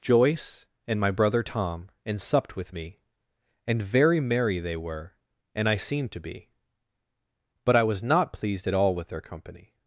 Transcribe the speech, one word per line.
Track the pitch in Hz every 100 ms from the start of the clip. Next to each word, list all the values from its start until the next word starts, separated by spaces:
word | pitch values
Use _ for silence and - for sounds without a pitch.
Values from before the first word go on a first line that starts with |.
Joyce, | - 120 131 160 - - _ _ -
and | 107
my | 101
brother | 95 107 117
Tom, | 110 117 90 85 90 _ 110
and | 107
supped | - 143 - -
with | 110
me, | 87 82 - _ _ _ _ _ _ -
and | 117
very | 98 123 156 170
merry | 127 120 117 90
they | 85 82
were, | 82 78 85 _ _ _ _ -
and | 110
I | 107
seemed | - 147 127
to | -
be, | 78 110 _ _ _ _ _ _ _ _ _ _ _ _
but | - 120
I |
was | 110 98
not | 117 160 165
pleased | - 107 95 -
at |
all | 95 98
with | 87 85
their | -
company. | - 82 - 85 92 _